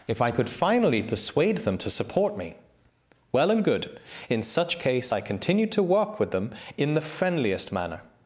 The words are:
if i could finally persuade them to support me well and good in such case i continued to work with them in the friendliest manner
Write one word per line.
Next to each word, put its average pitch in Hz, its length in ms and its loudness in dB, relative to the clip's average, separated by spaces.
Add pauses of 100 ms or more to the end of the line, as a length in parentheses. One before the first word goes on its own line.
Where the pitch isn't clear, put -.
if 113 140 -2
i 120 100 4
could 120 180 0
finally 185 540 2
persuade 175 560 0
them 95 200 0
to - 100 -4
support 202 480 0
me 87 180 -8 (760)
well 151 200 4
and 220 120 2
good 139 360 0 (300)
in 113 140 2
such 170 360 0
case 127 340 0
i 101 100 0
continued 202 520 0
to 208 100 2
work 202 360 2
with 101 140 0
them 95 200 -2 (240)
in 147 180 0
the 156 60 2
friendliest 151 720 -2
manner 87 300 -4 (220)